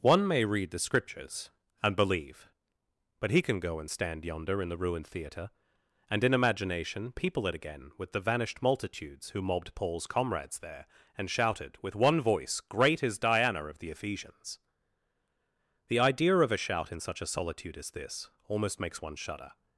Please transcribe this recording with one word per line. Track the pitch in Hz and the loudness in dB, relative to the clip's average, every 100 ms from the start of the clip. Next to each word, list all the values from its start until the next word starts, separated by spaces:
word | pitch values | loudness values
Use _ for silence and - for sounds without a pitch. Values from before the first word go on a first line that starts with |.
One | 123 180 202 | 8 6 6
may | 151 | 2
read | 107 104 92 | 4 0 -2
the | 90 | -4
Scriptures | - 127 - - 67 - - _ _ _ | 0 0 0 -14 -12 -12 -14 _ _ _
and | 107 | 0
believe, | 95 98 90 69 - - _ _ _ _ _ _ _ | 4 2 2 -2 -18 -20 _ _ _ _ _ _ _
but | 104 | 2
he | 156 | 2
can | 175 101 | 4 0
go | 85 80 | 0 -4
and | 76 | -6
stand | - 87 78 | -4 -4 -4
yonder | 82 80 80 98 | -6 -4 -2 -2
in | 87 | -2
the | 85 | -2
ruined | 90 85 80 | 0 -2 -4
theatre | 90 73 - 92 _ _ _ _ _ _ | -8 -8 -10 -10 _ _ _ _ _ _
and | 104 | 2
in | 123 | 4
imagination | 127 123 107 95 87 80 98 117 | 6 4 2 -2 -2 -4 -6 -8
people | - 180 143 95 | -2 -2 0 -2
it | |
again | 82 82 73 69 - | -4 -10 -12 -16 -12
with | 92 | -6
the | 104 | -2
vanished | 98 120 113 - | 0 0 -2 0
multitudes | 127 135 98 - 71 71 - | 2 2 -2 -8 -12 -12 -8
who | 101 | -4
mobbed | 95 90 85 | 0 0 -2
Paul's | - 92 82 - | -6 -4 -4 -2
comrades | 127 127 85 69 - | -2 0 -2 -4 -12
there | 85 80 - _ _ - | -12 -14 -16 _ _ -8
and | 95 | -4
shouted, | - 117 - 73 - | 0 0 0 -10 -8
with | 95 101 | -8 4
one | 131 165 | 6 6
voice, | 113 95 65 - | 4 2 0 -8
"Great | _ 104 139 160 | _ 2 2 4
is | 127 98 | -2 0
Diana | 113 113 120 90 | 2 4 4 0
of | 76 76 | -6 -10
the | 87 | -10
Ephesians!" | - 104 98 - _ - - _ _ _ _ _ _ _ _ _ _ _ _ _ | -6 -6 -6 -8 _ -16 -16 _ _ _ _ _ _ _ _ _ _ _ _ _
The | 117 | 4
idea | 131 127 165 190 | 4 4 4 6
of | 135 | 4
a | 107 | 2
shout | - 87 78 | 0 -2 -2
in | 82 | -6
such | - - | -8 -6
a | 82 | -4
solitude | - 85 80 82 80 | -2 -2 -4 -10 -10
as | - | -10
this | - 69 - - _ _ | -10 -10 -12 -14 _ _
almost | 107 104 - | -2 -2 -2
makes | 87 - | -6 -6
one | 78 76 | -10 -8
shudder. | - 73 69 - _ | -10 -10 -14 -20 _